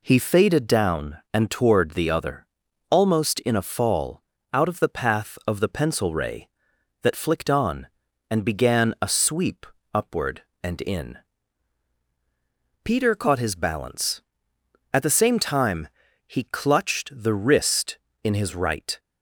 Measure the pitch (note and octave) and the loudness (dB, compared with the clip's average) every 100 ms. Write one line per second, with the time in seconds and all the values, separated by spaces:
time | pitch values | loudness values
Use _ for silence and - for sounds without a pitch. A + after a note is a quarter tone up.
0 | - C3 - F3 G3+ E3 A2+ A2+ G2+ E2 | 4 2 4 4 6 2 2 2 2 0
1 | D2 D2+ _ A2 A2 - B2 G2+ E2 E2+ | -6 -12 _ -2 0 2 4 4 2 0
2 | D#2+ D#2+ D2+ - _ _ _ _ _ E3+ | 0 0 -4 -10 _ _ _ _ _ 4
3 | G3 E3 D3+ - - A2 - - A#2 F2 | 4 2 0 -2 0 -2 -2 -2 0 0
4 | C2 - _ _ _ B2+ E3+ F3 D#3+ - | -2 -10 _ _ _ 0 0 0 -2 0
5 | B2 G#2+ G#2+ - - G#2 G#2 - D#3 - | 0 0 -4 -8 -4 0 -2 0 -2 0
6 | F#2 D#2 A#1+ A1+ - _ _ _ _ _ | -2 -2 -4 -8 -16 _ _ _ _ _
7 | A#2+ - - D#3+ - C#3+ G#2+ C#2 C2 _ | -2 0 -2 -2 0 0 0 -4 -12 _
8 | _ _ _ A2+ G#2 G2 A#2+ A#2 A2+ - | _ _ _ -2 -2 2 2 4 2 0
9 | G2 - - D#3 F#3+ - - _ _ G#2 | -4 -2 -2 -2 -4 -4 -20 _ _ -6
10 | - E2+ C#2 - _ _ F2 E2+ - F#2 | -4 -6 -4 -8 _ _ -8 -6 -6 -6
11 | B1 - _ _ _ _ _ _ _ _ | -8 -14 _ _ _ _ _ _ _ _
12 | _ _ _ _ _ _ _ _ - A#3+ | _ _ _ _ _ _ _ _ -4 0
13 | B3 G#3+ - C3 A#2 F2 E2+ D#2 C2 - | 0 0 0 0 -2 -2 -4 -4 -10 -6
14 | - - _ _ _ _ _ _ _ C3+ | -6 -6 _ _ _ _ _ _ _ -2
15 | D3+ - A#3 A#3 - C#3 A#2+ E2+ D#2 _ | 2 2 4 2 0 0 0 0 -6 _
16 | _ _ _ - A#2 - C#3 D3 - - | _ _ _ -6 -6 -4 0 0 0 -8
17 | - C3+ A2 G#2 A2 D3 - - - - | -10 -4 -2 0 4 4 2 -4 -6 -12
18 | _ _ A2 G#2 G2 F2 F2 D2+ - - | _ _ -2 -2 -2 -2 -2 -2 -8 -12
19 | _ _ | _ _